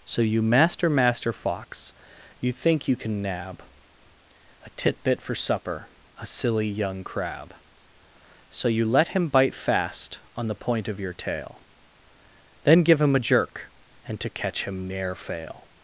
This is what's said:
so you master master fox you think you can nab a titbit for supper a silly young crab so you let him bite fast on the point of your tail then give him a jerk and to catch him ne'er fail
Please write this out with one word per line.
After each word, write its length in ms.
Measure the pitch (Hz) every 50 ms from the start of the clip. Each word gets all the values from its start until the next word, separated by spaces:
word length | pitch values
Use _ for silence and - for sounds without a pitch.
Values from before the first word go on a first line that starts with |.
| _
so 160 | - - -
you 200 | 117 110 110 113
master 480 | 110 110 117 131 156 175 - - - 165
master 420 | 151 139 123 123 117 - - 117
fox 600 | - - - 95 87 101 120 _ - - - - - - - - - - - - - -
you 120 | - 123
think 360 | 123 - - 165 165 147 -
you 80 | - 127
can 260 | - - 113 107 101
nab 420 | 101 98 92 87 90 95 95 - - - - - - _ _ _ - - - _ _ _ - - - - - _ -
a 40 | - - -
titbit 400 | - 143 135 - - 135 127 -
for 140 | - - 120
supper 520 | - - - 113 98 - 90 85 76 - - - - - - _ -
a 40 | 110
silly 420 | - - - - 120 113 110 110
young 360 | 107 101 104 101 98 95 95 90
crab 500 | - - 104 90 85 78 71 71 - - - _ - _ _ _ - - - - - _ - - - - - - _
so 180 | - - -
you 180 | 123 113 110 113
let 240 | 110 120 139 170 -
him 180 | - 190 175
bite 280 | 151 - 131 135 131 -
fast 600 | - - - 113 92 87 87 - - - - - - - - _
on 100 | - 117
the 80 | 110 104
point 320 | - - - 120 113 101
of 120 | 113 101 95
your 140 | 98 92 87
tail 480 | - - 98 85 76 67 - - - - - - - - - _ - - - - - - - - - - _ _ - -
then 200 | 143 160 175 160
give 160 | 160 165 139
him 160 | 151 143 135
a 60 | 135
jerk 500 | 120 - 131 117 92 - _ - - - - - - - - - - -
and 120 | 113 104
to 100 | - 113
catch 340 | - - - 95 - - -
him 240 | 101 95 95 92 92
ne'er 260 | 95 95 95 92 92
fail 520 | - - - 92 82 80 - - - - - - -